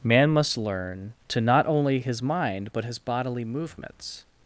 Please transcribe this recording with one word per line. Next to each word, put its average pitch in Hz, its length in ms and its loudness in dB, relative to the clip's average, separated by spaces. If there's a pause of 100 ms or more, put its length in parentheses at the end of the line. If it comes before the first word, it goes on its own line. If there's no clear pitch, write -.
Man 127 280 6
must 151 260 2
learn 95 560 -6 (160)
to 120 140 0
not 123 240 4
only 143 320 2
his 123 240 -4
mind 123 500 -2
but 113 140 -4
his 117 140 -8
bodily 123 460 -4
movements. - 800 -10 (180)